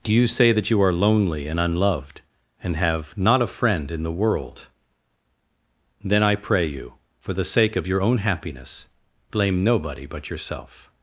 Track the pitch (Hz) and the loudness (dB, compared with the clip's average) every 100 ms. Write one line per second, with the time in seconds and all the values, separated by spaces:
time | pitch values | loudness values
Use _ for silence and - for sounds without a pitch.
0 | - 110 123 - 117 107 98 107 95 87 | 2 2 4 4 4 4 2 2 2 4
1 | 101 110 95 78 73 82 85 85 101 78 | 4 4 2 -2 -4 -2 0 2 0 0
2 | 67 - _ _ _ _ 92 80 87 80 | -6 -20 _ _ _ _ -6 -2 0 -2
3 | 78 - 98 127 113 - 120 87 73 82 | -6 -2 2 2 0 0 0 0 -4 -4
4 | 82 85 110 85 64 - - _ _ _ | -4 -2 0 0 -4 -14 -20 _ _ _
5 | _ _ _ _ _ _ _ _ _ _ | _ _ _ _ _ _ _ _ _ _
6 | 95 104 104 104 - 101 82 69 60 - | 0 2 4 2 0 0 0 -4 -12 -18
7 | _ _ - 92 90 123 110 95 85 92 | _ _ -6 -4 0 2 2 0 -2 0
8 | 101 120 104 87 85 64 67 - - _ | 2 0 0 -4 -6 -12 -14 -14 -16 _
9 | _ _ _ 107 101 92 101 117 76 67 | _ _ _ -2 0 2 2 0 -2 -10
10 | 71 78 - 78 - - - - - _ | -10 -12 -8 -8 -8 -10 -12 -20 -20 _